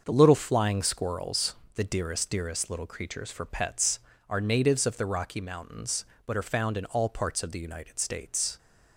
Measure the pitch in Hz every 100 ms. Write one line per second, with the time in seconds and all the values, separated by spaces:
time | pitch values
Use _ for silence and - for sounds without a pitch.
0 | - 123 156 139 - 123 104 98 - -
1 | 87 87 90 - - - - - 98 95
2 | 82 80 - 101 85 82 - 85 78 -
3 | 85 - - - 90 - - - - -
4 | - - - 101 104 117 135 131 123 -
5 | 101 92 87 110 92 90 - 107 117 -
6 | - - - 107 - 117 110 104 92 120
7 | 113 - 92 - 85 87 82 80 80 -
8 | - 87 - - - - _ _ _